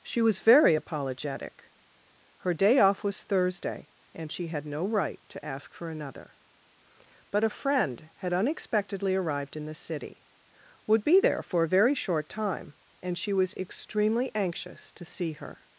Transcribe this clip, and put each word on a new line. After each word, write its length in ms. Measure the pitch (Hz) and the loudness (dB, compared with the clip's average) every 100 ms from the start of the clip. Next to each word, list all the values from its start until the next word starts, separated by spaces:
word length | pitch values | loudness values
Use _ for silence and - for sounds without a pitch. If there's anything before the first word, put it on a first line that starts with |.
She 180 | - 233 | -2 2
was 180 | 226 202 | 2 4
very 360 | 214 269 262 | 8 8 8
apologetic; 920 | 156 - 151 135 131 147 135 - - - _ _ _ _ _ _ _ | 4 0 -4 -4 -4 -6 -6 -8 -12 -20 _ _ _ _ _ _ _
her 160 | 185 | -2
day 240 | 165 196 269 | 2 4 6
off 260 | 196 196 | 4 4
was 180 | 202 - | -4 -6
Thursday 680 | - 190 180 185 135 110 - _ _ | -2 0 2 -2 -6 -6 -12 _ _
and 180 | - 156 | -12 -10
she 140 | - 170 | -6 -6
had 180 | 160 147 | -6 -6
no 200 | 147 196 | -4 -2
right 340 | 220 139 - _ | 0 -2 -6 _
to 160 | - | -12
ask 280 | 151 135 - | -8 -8 -10
for 160 | - 170 | -12 -8
another, 440 | 156 147 - - _ _ _ _ _ _ _ - _ _ | -8 -8 -12 -18 _ _ _ _ _ _ _ -20 _ _
but 140 | 208 | 0
a 60 | 214 | 0
friend 580 | - 277 277 156 123 156 _ | -2 0 2 0 -4 -12 _
had 180 | 180 | -2
unexpectedly 800 | 175 233 330 - 220 202 190 196 | 0 0 -2 -2 -2 -2 -4 -2
arrived 420 | 185 175 143 143 156 | 0 0 -4 -4 -8
in 100 | 151 | -8
the 80 | |
city, 480 | 156 - 151 - - _ _ _ _ - _ - | -10 -8 -8 -8 -14 _ _ _ _ -20 _ 0
would 180 | 214 | 2
be 160 | 240 370 | 6 6
there 220 | 175 127 | 6 0
for 220 | - 175 | -2 0
a 100 | 165 | 2
very 200 | 185 233 | 4 4
short 340 | 285 - 160 151 | 2 0 -2 -2
time 460 | - 214 147 - - _ _ | -4 -4 -4 -8 -16 _ _
and 160 | 180 175 | -6 -4
she 160 | - | -2
was 200 | 196 185 | 0 0
extremely 760 | - 180 - - 214 208 226 262 | -2 -8 -10 -6 0 2 0 -2
anxious 560 | 214 185 - - - - | -2 -2 -4 -12 -14 -18
to 120 | - | -14
see 300 | 170 - 170 | -14 -4 -4
her. 260 | 151 131 - _ | -4 -12 -14 _